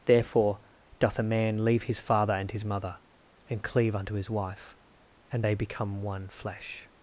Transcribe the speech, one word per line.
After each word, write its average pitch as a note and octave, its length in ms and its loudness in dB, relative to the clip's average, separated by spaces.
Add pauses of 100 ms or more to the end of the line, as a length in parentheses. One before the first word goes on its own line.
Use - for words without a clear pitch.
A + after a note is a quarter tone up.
Therefore A2+ 540 4 (400)
doth A2+ 200 2
a A#2+ 40 0
man A2 400 0
leave A#2 200 4
his - 160 -4
father G#2+ 340 2
and G2 180 -2
his G#2+ 140 -6
mother G2 340 -6 (500)
and A2 140 -4
cleave A2+ 320 2
unto G2 180 -4
his G2 160 -4
wife, G2 480 -6 (540)
and A#2+ 120 -2
they G#2+ 140 2
become G2+ 480 -6
one F#2+ 260 -6
flesh." - 600 -12 (140)